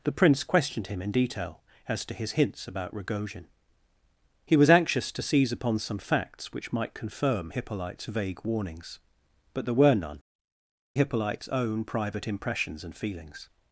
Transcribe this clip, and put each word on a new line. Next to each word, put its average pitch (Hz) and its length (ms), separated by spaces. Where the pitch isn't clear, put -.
The 147 80
prince 147 320
questioned 139 440
him 95 140
in 101 100
detail 101 500
as 113 180
to - 80
his 107 200
hints 120 340
about 92 260
Rogojin. 101 520
He 160 120
was 143 120
anxious 165 440
to - 80
seize 135 300
upon 113 280
some 104 200
facts - 520
which - 220
might 117 200
confirm 104 580
Hippolyte's 95 560
vague 101 380
warnings; 101 560
but 123 120
there 120 80
were 135 220
none; 76 260
Hippolyte's 117 560
own 110 340
private 107 460
impressions 95 560
and 82 100
feelings. 85 540